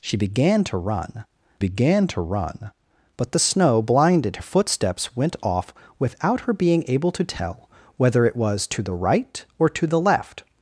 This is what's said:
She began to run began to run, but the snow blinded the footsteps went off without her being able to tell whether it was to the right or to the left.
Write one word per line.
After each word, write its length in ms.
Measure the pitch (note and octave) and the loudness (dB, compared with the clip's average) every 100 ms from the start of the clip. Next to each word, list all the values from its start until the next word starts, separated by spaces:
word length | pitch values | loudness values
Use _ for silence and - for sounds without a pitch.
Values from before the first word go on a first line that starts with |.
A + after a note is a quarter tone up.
She 160 | - G#2+ | -4 -2
began 460 | G2+ G2+ D#3 G#3+ | 0 2 2 2
to 120 | F#3 F#2 | 0 -4
run 480 | F2+ G#2 D#2+ A2 - _ _ _ | -4 -4 -6 -12 -18 _ _ _
began 480 | G2 F#2+ C3 G3+ F#3+ | -4 2 2 2 0
to 120 | - | -2
run, 500 | E2+ G2+ D#2 - G#2 _ _ _ _ - | -4 -4 -4 -8 -16 _ _ _ _ -8
but 160 | - | -2
the 60 | - | 0
snow 420 | - F#3+ E3+ A2+ | 0 2 4 4
blinded 560 | A2+ B2 D#3+ F3 G#2+ - | 4 4 4 4 0 -6
the 60 | |
footsteps 760 | - F#3 G3+ - G2 F2+ - A#2+ | -2 -2 -2 -2 -2 -2 -8 -4
went 180 | D#3 - | -4 -2
off 320 | F#2+ F2+ - - - _ | -2 -2 -4 -16 -20 _
without 440 | C3 - E3+ B3 | -4 -2 -2 -2
her 100 | - | -2
being 320 | G#3 F3 E3+ C#3 | 0 2 2 0
able 240 | C3+ F3 | 0 0
to 120 | - | -2
tell 440 | F3+ - F2 - _ - - - | -6 -4 -8 -8 _ -20 -20 2
whether 280 | B2+ A#2+ | 2 4
it 120 | A#2 A#2 | 2 2
was 300 | A2 G2+ - | -2 -2 -4
to 140 | - | -6
the 120 | F#2+ | -6
right 500 | F2+ F2+ F3 B3+ - - _ | -2 2 2 0 -16 -18 _
or 100 | D#3+ | 0
to 160 | - D#3+ | 0 0
the 140 | E3 | 2
left. 440 | F#3+ E3+ - - _ _ | 2 0 -2 -18 _ _